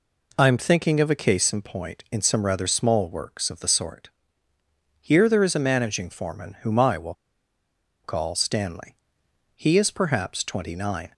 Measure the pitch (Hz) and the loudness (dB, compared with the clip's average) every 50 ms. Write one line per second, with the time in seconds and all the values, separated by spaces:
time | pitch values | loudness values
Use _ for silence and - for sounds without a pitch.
0 | _ _ _ _ _ _ - - 139 135 127 120 - - 175 165 - 165 151 151 | _ _ _ _ _ _ 2 4 6 6 6 4 4 2 2 2 4 0 2 2
1 | 151 147 151 - - - 98 90 - - - 107 - - - 98 85 82 85 - | 2 0 0 0 2 2 2 4 2 0 -2 -4 -8 -8 -10 -10 -8 -10 -12 -14
2 | - _ - 107 - - - 110 101 98 95 90 92 92 - - - 117 113 107 | -12 _ -6 -2 0 0 0 2 0 0 0 0 0 -2 -2 0 2 2 2 2
3 | 95 82 - 78 64 - _ - - - 85 - - - - - 90 80 - - | 0 -2 -6 -10 -12 -12 _ -8 -6 -6 -6 -6 -2 0 0 0 0 -6 -10 -16
4 | - - _ _ _ _ _ _ _ _ _ _ _ _ _ _ _ _ _ _ | -20 -20 _ _ _ _ _ _ _ _ _ _ _ _ _ _ _ _ _ _
5 | _ - 147 170 220 226 220 208 196 180 - 160 135 135 131 127 120 107 104 - | _ 2 4 4 6 4 4 2 2 2 0 0 0 2 2 2 0 -2 -4 -6
6 | 90 87 - - 95 85 85 104 95 90 - - - 117 107 117 127 131 98 78 | -8 -10 -10 -8 -8 -8 -8 -10 -12 -14 -14 -8 -4 0 2 4 4 4 2 -2
7 | 78 85 87 _ _ _ _ _ _ _ _ _ _ _ _ _ _ _ _ _ | -8 -12 -14 _ _ _ _ _ _ _ _ _ _ _ _ _ _ _ _ _
8 | _ - - 82 80 82 87 - - - - 110 101 90 82 - - - _ _ | _ -6 -4 -4 -4 -4 -4 -4 -4 -2 -2 -2 -4 -4 -8 -12 -16 -18 _ _
9 | _ _ _ _ _ _ _ _ _ _ _ _ - 151 165 196 208 - - - | _ _ _ _ _ _ _ _ _ _ _ _ 0 2 2 2 2 0 -2 -2
10 | 196 156 139 104 90 - - - - - - 98 87 90 85 90 101 104 98 85 | 0 0 0 -2 -2 -6 -8 -10 -10 -6 -8 -8 -8 -8 -8 -6 -4 -4 -4 -6
11 | 82 - _ | -8 -10 _